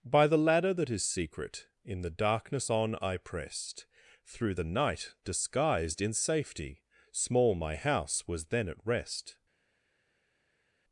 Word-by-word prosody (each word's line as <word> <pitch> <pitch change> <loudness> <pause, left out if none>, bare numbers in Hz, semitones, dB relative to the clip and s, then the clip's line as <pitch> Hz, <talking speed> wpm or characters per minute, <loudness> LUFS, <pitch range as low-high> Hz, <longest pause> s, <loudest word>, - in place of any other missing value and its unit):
By 145 +4 +7
the 160 +2 +5
ladder 165 +5 +5
that 165 -6 -1
is 105 -6 0
secret, 85 -4 -4 0.2
In 95 -2 -7
the 85 - -4
darkness 110 - 0
on 110 0 +2
I 95 -3 -3
pressed, 90 - -8 0.4
Through 105 -5 -3
the 90 -1 -3
night, 80 - -1
disguised 80 +2 +1
in 105 +2 -1
safety, 120 - -1 0.3
Small 125 -3 +4
my 80 -3 -4
house - - 0
was 85 -2 -5
then 115 +6 -1
at - - -10
rest. - - -3
110 Hz, 135 wpm, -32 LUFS, 85-130 Hz, 0.4 s, By